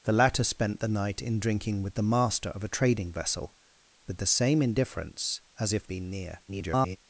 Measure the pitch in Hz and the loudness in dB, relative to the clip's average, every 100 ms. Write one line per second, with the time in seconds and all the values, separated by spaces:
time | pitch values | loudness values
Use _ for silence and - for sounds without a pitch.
0 | - 107 127 - 117 - 107 104 110 107 | 2 4 4 4 -2 0 -2 0 0 0
1 | 101 101 123 113 110 107 113 101 98 - | 0 -4 -2 0 0 0 0 -2 -2 0
2 | 107 120 120 - 90 98 104 - 127 107 | 2 4 2 0 -6 -6 -6 2 2 2
3 | 87 85 - - - _ _ _ _ _ | -2 -4 -4 -4 -8 _ _ _ _ _
4 | - 92 98 - 127 156 127 110 127 - | -10 -4 0 4 4 4 4 2 0 -2
5 | 80 - - - _ - 110 104 - 92 | -8 -8 -6 -6 _ -4 0 -2 -2 -8
6 | 92 98 87 82 - 98 85 127 135 - | -6 -8 -8 -12 -10 -8 -2 0 0 -4